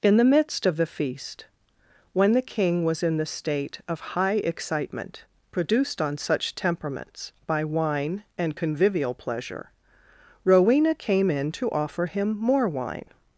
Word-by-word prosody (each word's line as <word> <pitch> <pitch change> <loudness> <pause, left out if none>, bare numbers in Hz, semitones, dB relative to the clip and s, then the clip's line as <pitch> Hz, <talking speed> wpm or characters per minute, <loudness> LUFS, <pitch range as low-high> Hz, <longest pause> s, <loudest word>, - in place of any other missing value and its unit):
In 205 0 +6
the 235 - +7
midst 295 +2 +4
of 180 -4 +3
the 165 -1 +2
feast, 135 -4 -6 0.7
when 195 +2 +5
the 250 +3 +4
king 180 -8 0
was 165 0 0
in 165 -2 +1
the 155 - 0
state 145 -2 -4
of 165 -2 -4
high 190 +4 0
excitement 160 -2 -5 0.3
produced 220 - 0
on 145 -1 -2
such - - -1
temperaments 155 -7 -5
by 155 -1 0
wine 155 +3 -2
and 165 -4 -3
convivial 160 -3 +1
pleasure, 120 0 -8 0.7
Rowena 235 +13 +6
came 195 -7 +1
in 145 -1 -1
to 235 +8 -3
offer 150 +3 -2
him 200 +4 -2
more 250 0 +3
wine. 130 -6 -6
170 Hz, 150 wpm, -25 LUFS, 150-205 Hz, 0.7 s, the